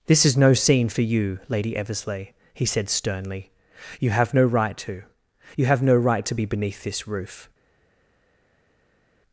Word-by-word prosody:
"This 160 -1 +7
is 145 -4 +5
no 135 -1 +7
scene 125 -3 +4
for 110 +4 -2
you, 105 -5 -2
Lady 110 0 -3
Eversleigh," 105 -1 -6 0.3
he - - -4
said, 110 -3 -1
sternly. 95 -1 -4 0.5
"You 125 -4 0
have 120 +5 +1
no 130 -1 +6
right 110 -4 0
to. 100 -3 -10 0.5
You 135 - +1
have 140 -1 +2
no 130 -2 +5
right 120 -3 +1
to 120 - -3
be 115 -2 -3
beneath 105 -1 -6
this 100 +1 -6
roof." 100 -2 -10
110 Hz, 160 wpm, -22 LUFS, 100-125 Hz, 0.5 s, This